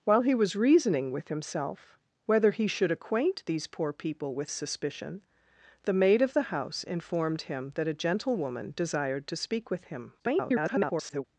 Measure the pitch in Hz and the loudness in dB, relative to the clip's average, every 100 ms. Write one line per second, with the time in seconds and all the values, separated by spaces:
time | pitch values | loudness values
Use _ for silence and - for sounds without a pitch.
0 | - 214 247 254 202 202 247 320 233 147 | 6 4 4 2 2 2 6 6 6 0
1 | 131 143 - 156 - 160 143 151 - _ | -2 -6 -6 -6 -4 -4 -6 -8 -18 _
2 | _ _ - 220 214 202 214 - 180 165 | _ _ 0 4 4 4 -2 0 0 0
3 | - 220 320 381 - 160 - - 156 147 | -2 0 0 -2 -4 -4 -6 -4 -6 -4
4 | 160 147 143 131 151 - 143 - 147 - | -8 -6 -6 -6 -6 -8 -8 -6 -6 -6
5 | 147 185 _ _ _ _ - _ - 190 | -10 -12 _ _ _ _ -20 _ 0 4
6 | 190 220 262 302 262 156 135 - - 175 | 6 6 4 2 0 -4 -4 -8 -6 -8
7 | - 170 160 160 - 139 135 151 160 156 | -4 -2 -2 -4 -6 -8 -6 -4 -4 -2
8 | 170 202 269 226 139 120 104 147 170 151 | 0 0 0 -2 -2 -6 -8 -6 -2 -2
9 | 139 139 139 165 - 226 - 180 - 139 | -2 -4 -6 -8 -4 -6 -4 -8 -6 -12
10 | 117 _ 233 320 - 240 156 254 139 165 | -12 _ -2 0 0 0 2 0 0 -2
11 | - 147 135 | -4 -6 -6